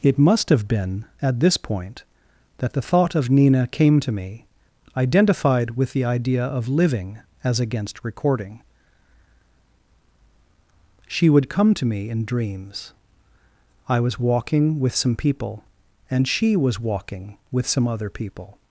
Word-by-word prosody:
It 140 Hz, -1 st, +3 dB
must 170 Hz, +10 st, +5 dB
have 125 Hz, -11 st, +3 dB
been 100 Hz, -1 st, -3 dB, 0.2 s
at 130 Hz, -4 st, -1 dB
this 180 Hz, +1 st, +5 dB
point 100 Hz, +2 st, -8 dB, 0.5 s
that 125 Hz, -, -4 dB
the 140 Hz, -, -1 dB
thought 180 Hz, +3 st, +2 dB
of 145 Hz, -7 st, 0 dB
Nina 135 Hz, -2 st, +5 dB
came 150 Hz, +3 st, +4 dB
to 135 Hz, -3 st, -3 dB
me 100 Hz, +1 st, -9 dB, 0.5 s
identified 130 Hz, -, +2 dB
with 135 Hz, -1 st, -1 dB
the 135 Hz, -, 0 dB
idea 120 Hz, +1 st, -1 dB
of 125 Hz, -2 st, -4 dB
living 125 Hz, -, 0 dB, 0.2 s
as 125 Hz, -2 st, 0 dB
against 115 Hz, -2 st, -5 dB
recording. 115 Hz, -3 st, -3 dB, 2.5 s
She 170 Hz, -, +3 dB
would 145 Hz, -3 st, +5 dB
come 210 Hz, +2 st, +4 dB
to 130 Hz, -, -4 dB
me 105 Hz, -2 st, -3 dB
in 115 Hz, -1 st, -4 dB
dreams. 100 Hz, -4 st, -6 dB, 0.9 s
I 125 Hz, -2 st, +1 dB
was 120 Hz, +1 st, -2 dB
walking 145 Hz, +6 st, +1 dB
with 130 Hz, -2 st, -1 dB
some 125 Hz, -3 st, +2 dB
people, 130 Hz, -7 st, -4 dB, 0.4 s
and 130 Hz, 0 st, +1 dB
she 225 Hz, -, +2 dB
was 130 Hz, -, 0 dB
walking 100 Hz, -2 st, -7 dB, 0.2 s
with 125 Hz, -1 st, -2 dB
some 125 Hz, -3 st, +2 dB
other 110 Hz, -3 st, -5 dB
people. 100 Hz, -1 st, -12 dB
125 Hz, 145 wpm, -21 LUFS, 110-140 Hz, 2.5 s, must